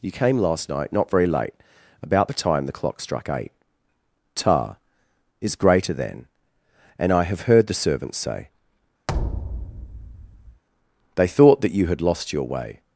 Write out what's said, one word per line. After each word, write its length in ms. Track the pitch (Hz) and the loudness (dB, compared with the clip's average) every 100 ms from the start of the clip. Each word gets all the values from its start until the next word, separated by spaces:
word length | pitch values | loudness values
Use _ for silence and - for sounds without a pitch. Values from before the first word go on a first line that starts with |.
You 100 | 95 | -10
came 280 | - 127 131 | -2 0 2
last 280 | 90 80 - | 0 -2 -6
night, 240 | 71 73 | -8 -4
not 200 | 101 - | -2 0
very 160 | 95 90 | 2 2
late, 260 | 73 55 _ _ _ _ _ | 0 -4 _ _ _ _ _
About 260 | 76 95 98 | 0 0 2
the 60 | |
time 300 | - 90 73 | -2 -2 -2
the 80 | 69 | -2
clock 280 | - 65 - | -6 -8 -6
struck 280 | - 62 - | -8 -8 -6
eight; 240 | 69 50 _ _ _ _ _ _ _ _ | -8 -8 _ _ _ _ _ _ _ _
ta 440 | - - 76 52 - _ _ _ _ _ _ | -2 2 2 0 -12 _ _ _ _ _ _
is 120 | 107 | -8
greater 380 | - 95 92 - | 2 4 4 2
than 340 | 69 57 50 60 _ _ _ _ _ _ - | -6 -8 -10 -20 _ _ _ _ _ _ -4
And 140 | 90 | 2
I 120 | 90 | 2
have 180 | 87 95 | 2 -4
heard 240 | - 117 110 | 4 4 4
the 80 | |
servants 420 | 95 - 71 - - | -2 -2 -2 -6 -8
say. 320 | - 50 - _ _ _ _ _ - - - - - - - - - - - - - - - _ _ _ _ _ _ - | -8 -8 -12 _ _ _ _ _ -6 -4 -4 -6 -8 -10 -12 -14 -16 -18 -18 -20 -20 -20 -20 _ _ _ _ _ _ 0
They 100 | 90 | 0
thought 360 | - 143 139 | 8 8 8
that 100 | 101 | 0
you 140 | 95 87 | 0 0
had 160 | 80 | 0
lost 300 | 85 85 - | 0 -2 -4
your 120 | 73 62 | -6 -6
way." 360 | 65 57 53 _ | -8 -10 -16 _